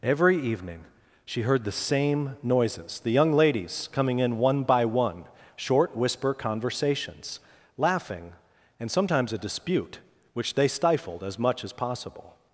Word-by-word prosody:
Every 165 +8 +4
evening 90 - -6 0.4
she 120 - -4
heard 135 +1 +2
the 100 - -4
same 145 +4 0
noises, 120 -9 0
the 115 - -1
young 150 +5 +5
ladies 155 +1 +2
coming 130 -3 0
in 120 -3 0
one 135 +2 +3
by 130 -2 +4
one, 115 -7 -1 0.3
short - - +2
whisper 125 +3 0
conversations, 125 +4 -3 0.4
laughing, 85 0 -1 0.5
and 115 0 -7
sometimes 155 - +1
a 110 - -3
dispute, 105 -3 -4 0.3
which 120 -1 -3
they 140 0 +5
stifled 140 - 0
as 95 +2 -8
much 125 +1 0
as - - -11
possible. 125 -1 -8
125 Hz, 145 wpm, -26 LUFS, 115-140 Hz, 0.5 s, young